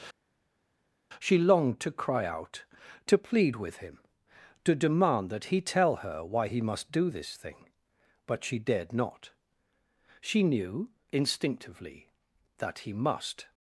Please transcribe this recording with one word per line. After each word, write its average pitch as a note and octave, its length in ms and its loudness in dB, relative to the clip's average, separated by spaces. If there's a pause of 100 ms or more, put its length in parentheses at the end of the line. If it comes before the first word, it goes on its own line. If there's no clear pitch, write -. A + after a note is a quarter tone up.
(1200)
She F#3 200 4
longed E3+ 400 6
to D#3+ 120 -6
cry B2 360 -2
out, D#2+ 380 -10 (420)
to G3+ 100 6
plead F#3 400 2
with G2+ 220 -8
him, - 220 -16 (640)
to E3+ 100 6
demand D3+ 540 2
that G#2 160 -8
he F#3 160 0
tell F3 360 2
her D#2+ 280 -8
why A2 240 -2
he A#2 120 -2
must G#2+ 300 -4
do E3+ 180 0
this F2+ 300 -8
thing; - 340 -16 (540)
but A#2 180 -4
she B2 140 -6
dared G#2+ 360 -2
not. - 400 -4 (920)
She G#3+ 200 2
knew, B2+ 480 0 (220)
instinctively C3+ 1000 -4 (440)
that - 220 -8
he G#2 160 -10
must - 500 -4 (260)